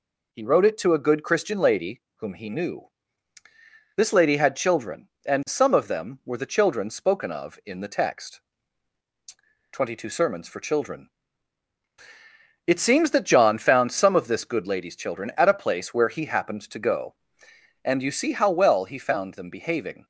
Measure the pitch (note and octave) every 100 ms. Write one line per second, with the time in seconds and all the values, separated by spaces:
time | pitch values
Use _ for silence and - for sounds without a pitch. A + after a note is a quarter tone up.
0 | _ _ _ - G#2+ E3 G#3 G#3+ F3+ D#3+
1 | C3+ D3+ - E3 - G3+ C#3+ G2+ E2+ B2
2 | _ _ G#2+ E2+ G#2 A#2 E3+ D#2+ - _
3 | _ _ _ - _ _ _ _ _ -
4 | A3 G3+ D#3 C#3+ D3 - F#3 E3+ G#2+ D#2
5 | _ _ - C#3 C#3+ - C4+ F3+ - F2
6 | F2+ C#3 - A#2+ C3 - G3+ A#2 G2+ -
7 | F#3 G3 F#2+ D2+ D2 - - F#2 G2+ -
8 | G2 - - - _ _ _ _ _ _
9 | _ _ - _ _ _ _ - A#2+ A2
10 | A2 - E3 F2 - G2+ - D3+ C3 -
11 | C2+ _ _ _ _ _ _ _ _ _
12 | - - - _ _ _ - F3 - C#4
13 | D#4+ C#4 F#3 D3 A2 A2 - B2+ B2 -
14 | G3 E3+ A#2 A2 - A#2 F#2 F#2+ F2 -
15 | G#2 F2 G2+ - F3+ G3 A2+ F2+ F#2+ A#2+
16 | A2+ - D3 A2 - G#2 - A2+ G#2+ E2
17 | B1 _ _ _ - _ _ _ - C3+
18 | C3+ - D4+ B3+ G#3 E3+ F#3+ G2+ F#2 C3+
19 | - A2 F#2+ F2+ F2+ F#2 D3+ E3 F2+ -